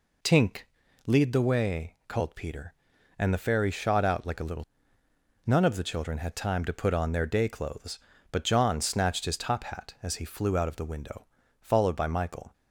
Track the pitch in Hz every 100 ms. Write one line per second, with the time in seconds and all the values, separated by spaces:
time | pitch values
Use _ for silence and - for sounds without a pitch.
0 | _ _ - 165 107 - - _ _ _
1 | - 131 139 127 123 123 107 82 82 _
2 | - 113 85 - 82 73 85 _ _ _
3 | _ - 98 92 - 113 101 - - 104
4 | 98 87 87 82 80 82 - _ _ _
5 | _ _ _ _ - 139 180 95 87 85
6 | 80 78 82 - 104 92 87 - 101 85
7 | 80 82 80 107 113 - 76 76 - -
8 | _ _ _ 87 - 113 123 80 - 101
9 | 92 - - - - 120 - - - -
10 | 90 - 80 - 104 90 82 80 80 78
11 | 71 - _ _ _ _ - 113 101 82
12 | 80 85 87 - - _ _